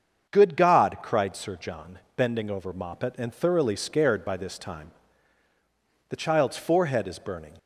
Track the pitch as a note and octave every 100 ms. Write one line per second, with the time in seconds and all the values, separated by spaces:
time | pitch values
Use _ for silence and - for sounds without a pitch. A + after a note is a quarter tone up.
0 | _ _ _ G3 G3+ D3 F3 D#3+ G2+ F2
1 | - A2+ G2 - - F#2 - E2 D#2 F2+
2 | _ - B2 A#2 G#2 G2 F#2 F2 F2 E2+
3 | B2+ - A#2 - E3+ F3 B2+ G2+ - D3+
4 | D3 G2+ F2 F#2+ F#2 - - D#2 E2 _
5 | _ _ _ _ _ _ _ _ _ _
6 | _ - - D#3+ C3 - - F3 E3+ B2+
7 | F#2+ E2+ - F2 D#2 -